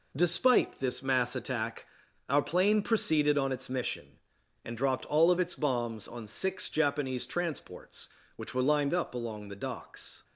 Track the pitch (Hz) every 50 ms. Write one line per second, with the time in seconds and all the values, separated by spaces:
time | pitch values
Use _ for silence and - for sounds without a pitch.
0 | _ _ _ 135 175 170 - - - 254 247 208 127 - - - 135 127 123 -
1 | 135 135 131 127 123 - - 127 117 - 127 113 110 117 - - - _ - -
2 | _ _ _ _ _ - 131 147 143 - - 180 190 208 214 214 208 - 233 -
3 | - - 160 151 147 147 143 143 135 135 131 123 - - 131 127 120 - - 85
4 | 73 71 69 _ _ _ _ _ _ _ _ _ _ - 120 110 135 135 131 127
5 | - - 147 151 165 175 180 175 175 - - - 143 139 127 120 120 117 113 107
6 | - - 110 120 110 104 - - - 190 190 - - - - 156 151 143 143 151
7 | 135 131 131 123 - - - 175 175 170 143 - - - 90 78 67 - - -
8 | - - - - - _ _ - 110 - - 127 127 139 151 147 143 139 165 180
9 | 160 - - 123 117 117 107 107 104 98 101 98 131 135 117 87 - - - -
10 | - - - - _ _ _